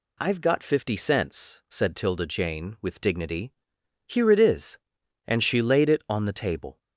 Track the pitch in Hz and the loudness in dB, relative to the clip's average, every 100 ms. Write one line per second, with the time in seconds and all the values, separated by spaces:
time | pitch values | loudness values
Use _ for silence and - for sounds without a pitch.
0 | _ _ 156 190 165 - - 143 - 101 | _ _ -4 0 0 0 0 0 0 -4
1 | - 139 73 - - - _ - 98 80 | 2 2 0 -6 -10 -12 _ -2 -2 0
2 | 101 87 82 - 85 78 87 110 92 - | -2 -2 -4 -2 -4 -4 -10 -6 -8 -2
3 | 101 87 82 82 117 _ _ _ _ _ | -2 -2 -6 -6 -8 _ _ _ _ _
4 | _ 240 226 202 220 76 - - _ _ | _ 0 4 6 6 2 -6 -12 _ _
5 | _ _ - 117 - 123 117 139 151 151 | _ _ -4 0 2 0 2 4 4 2
6 | - 107 104 98 101 78 69 - _ | 0 -2 -2 -4 -4 -4 -8 -16 _